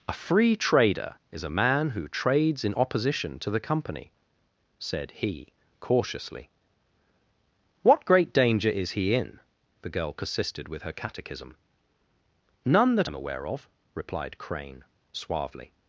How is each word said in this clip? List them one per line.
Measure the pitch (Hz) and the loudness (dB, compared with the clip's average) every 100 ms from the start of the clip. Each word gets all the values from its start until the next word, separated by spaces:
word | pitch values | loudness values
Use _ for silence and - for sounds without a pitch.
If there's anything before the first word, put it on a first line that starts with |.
| - | -8
"A | |
Free | - - 185 233 | -8 2 4 4
Trader | 220 - 147 113 90 - - _ | 2 4 6 6 2 -6 -12 _
is | - | -8
a | 80 | -4
man | 85 120 139 156 | 2 2 2 0
who | 107 76 | -4 -6
trades | - - 143 156 143 | -2 0 2 2 0
in | 104 | -2
opposition | 104 127 113 123 - 80 67 | 0 0 0 -2 -2 -6 -6
to | - | -4
the | 110 | -4
Company," | - 156 147 73 - _ _ _ _ _ _ _ | -2 -2 -2 -10 -12 _ _ _ _ _ _ _
said | - 80 71 - | -8 -6 -6 -4
he, | 110 78 65 _ _ _ | -4 -4 -14 _ _ _
cautiously. | - 127 101 - - 64 67 _ _ _ _ _ _ _ _ _ _ _ _ _ | 0 0 0 -8 -10 -14 -16 _ _ _ _ _ _ _ _ _ _ _ _ _
"What | 214 285 - | 6 6 6
great | 185 175 | 4 6
danger | - 123 107 107 | 4 6 4 2
is | 98 90 | 0 -2
he | - 95 | 0 2
in?" | 123 71 - _ _ _ _ | 0 -2 -10 _ _ _ _
the | - | -8
girl | 87 78 | -4 -6
persisted | - 85 - - - 73 | -6 -6 -4 -4 -6 -10
with | 78 | -10
her | 82 | -10
catechism. | - 113 - - 67 65 - _ _ _ _ _ _ _ _ _ _ 123 | -8 -8 -10 -14 -14 -14 -20 _ _ _ _ _ _ _ _ _ _ 2
"None | 175 254 226 | 4 4 2
that | 175 | 0
am | 69 | -4
aware | 69 65 71 | -6 -6 -6
of," | 135 _ _ _ | -8 _ _ _
replied | - - 85 69 - | -10 -6 -6 -8 -12
Crane, | - 80 69 65 _ _ _ | -8 -8 -8 -16 _ _ _
suavely. | - - 80 69 67 62 _ | -14 -6 -4 -4 -10 -18 _